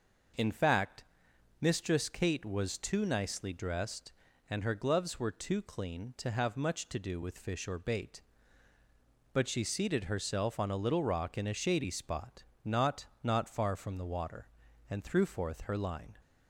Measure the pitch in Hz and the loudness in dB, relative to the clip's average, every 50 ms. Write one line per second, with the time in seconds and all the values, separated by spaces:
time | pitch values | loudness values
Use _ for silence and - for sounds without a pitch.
0 | _ _ _ _ _ _ - - 110 110 - - 160 156 131 98 98 - - - | _ _ _ _ _ _ -2 2 2 2 4 4 6 6 6 6 4 0 -4 -20
1 | - _ _ _ _ - _ _ - - - _ 147 165 165 - - - 165 147 | -20 _ _ _ _ -20 _ _ -20 -20 -8 _ 2 4 4 4 2 2 2 2
2 | - - - - 180 175 156 135 - 107 98 101 98 92 - - - - - 208 | 2 -2 -2 2 2 2 2 0 -2 -2 0 0 0 0 -2 -4 -2 0 0 2
3 | 214 190 135 104 98 - - - - 98 90 - 92 90 85 87 101 - - - | 2 2 2 2 2 0 -4 -4 -4 -6 -4 -2 -2 -2 0 0 -2 -2 -6 -12
4 | _ - - _ - - _ _ _ - 104 104 101 113 110 101 - 135 151 180 | _ -16 -20 _ -20 -20 _ _ _ -6 -4 -2 0 0 -2 0 2 2 2 2
5 | 180 170 - - 123 110 - _ - - 185 208 - - - - 98 87 85 85 | 2 -2 -4 -2 -2 -2 -2 _ -2 -2 -2 -2 -2 -6 -6 -6 -4 -4 -4 -6
6 | 98 123 127 - - 127 104 123 120 120 107 131 143 160 165 - - _ - 113 | -8 -8 -10 -6 -4 -2 0 2 0 0 0 0 0 0 0 -2 -8 _ -6 -4
7 | 95 98 90 85 82 90 - - - - 92 - - - 92 85 - 120 117 101 | -2 -2 -4 -2 -4 -6 -8 -6 -6 -4 -4 -4 -4 -4 -6 -4 -2 -2 -2 -2
8 | - - - - _ _ _ _ _ _ - - - - _ _ - _ _ _ | -2 -8 -14 -20 _ _ _ _ _ _ -20 -20 -20 -20 _ _ -20 _ _ _
9 | _ _ _ _ _ _ _ 135 127 - - 127 107 - - - 196 214 170 120 | _ _ _ _ _ _ _ 0 2 2 0 -2 0 0 0 0 0 0 0 0
10 | 92 - 107 98 - - - 98 98 117 - - 104 98 98 98 98 117 151 175 | 0 0 -2 -2 0 0 0 2 2 2 2 0 0 0 0 0 2 2 2 2
11 | 160 117 90 82 82 82 - 107 101 104 104 - - 185 180 165 - 92 - - | 2 2 2 2 0 -2 -2 -2 -2 -2 -2 0 0 2 2 2 0 -2 -6 -6
12 | - - 82 76 - - _ - - - _ _ - 107 110 117 131 143 139 - | -4 -4 -4 -4 -4 -8 _ -20 -20 -20 _ _ -4 0 2 4 4 4 2 -2
13 | - - _ _ - 120 113 113 107 - - - 110 101 95 - - 104 98 92 | -14 -18 _ _ 0 2 2 2 2 0 -2 0 0 2 0 -2 -4 -6 -4 -4
14 | 90 87 87 87 82 - - - - - - - - - - - - - 104 101 | -4 -2 -2 -2 -2 -2 -6 -12 -16 -16 -20 -20 -20 -20 -20 -20 -8 -4 -4 -4
15 | - - - 180 196 - - - 87 80 78 - - - 101 104 101 90 82 73 | -4 2 4 4 4 4 0 -2 -2 -2 -2 -6 -4 -2 0 0 0 -2 -2 -6
16 | - - - - - _ _ _ _ | -10 -14 -18 -20 -20 _ _ _ _